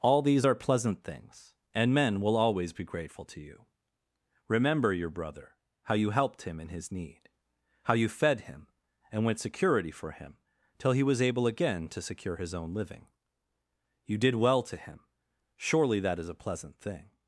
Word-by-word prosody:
All 145 +1 +6
these 140 -1 +5
are 130 -2 +6
pleasant 120 -7 0
things, - - -16 0.2
and 115 +3 +4
men 130 -9 +3
will 105 +2 +2
always 100 -7 +2
be 85 +2 -9
grateful 85 -2 -10
to - - -16
you. 75 -1 -19 0.8
Remember 130 +1 +3
your 85 -2 -3
brother, 75 -2 -11 0.3
how 110 - 0
you 105 0 +2
helped 135 +4 0
him 80 -3 -9
in 80 - -13
his 85 -2 -10
need, 85 -7 -12 0.5
how 115 - +3
you 115 0 +3
fed 140 +2 +2
him - - -18 0.4
and 110 +1 -1
went 110 -2 0
security - - +1
for - - -11
him - - -18 0.4
till 130 - +2
he 135 +2 +3
was 135 -2 +2
able 125 -1 +3
again 100 -8 -1
to - - -9
secure 85 - -7
his 90 +1 -7
own 85 -1 -7
living. 105 -4 -8 1.0
You 105 - -3
did 125 +2 +3
well 125 +2 +4
to - - -10
him, - - -17 0.6
surely 145 -10 +2
that 95 -3 -1
is 85 +1 -8
a 85 - -10
pleasant - - -9
thing.' - - -10
110 Hz, 185 wpm, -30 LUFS, 85-125 Hz, 1.0 s, All